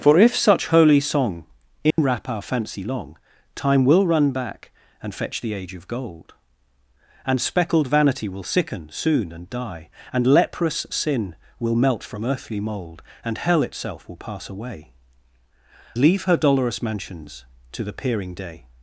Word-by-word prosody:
For 150 +2 +7
if 230 +6 +8
such 205 -5 +4
holy 160 -3 +8
song 130 - -1 0.4
Inwrap 145 -6 +1
our 115 -5 -4
fancy 110 -3 -4
long, 95 - -7 0.3
Time 140 -2 +2
will 175 +8 +6
run 155 -4 +3
back, 125 -4 -7 0.3
and - - -6
fetch - - -5
the 110 -2 -4
age 95 -2 -8
of 90 0 -15
gold; 120 -9 -8 0.9
And 130 0 0
speckled 165 +1 +2
vanity 140 -5 +2
Will 95 0 -8
sicken 110 - -2
soon 125 - 0
and 85 +1 -13
die, 100 -9 -8 0.2
And 125 -1 0
leprous 165 +3 +3
sin 115 - -2 0.2
will 115 -1 0
melt 125 -1 +2
from 105 +2 -8
earthly 125 -5 -3
mould; 100 -6 -7 0.2
And 115 -1 -4
hell 175 -3 +2
itself 125 - -6
will - - -12
pass - - -10
away. 100 - -10 1.1
Leave 175 +9 +4
her 175 -3 +4
dolorous 135 -6 +2
mansions 90 - -7 0.3
to - - -5
the 105 - -6
peering 100 -6 -4
day. 85 -4 -11
125 Hz, 155 wpm, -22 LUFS, 100-145 Hz, 1.1 s, if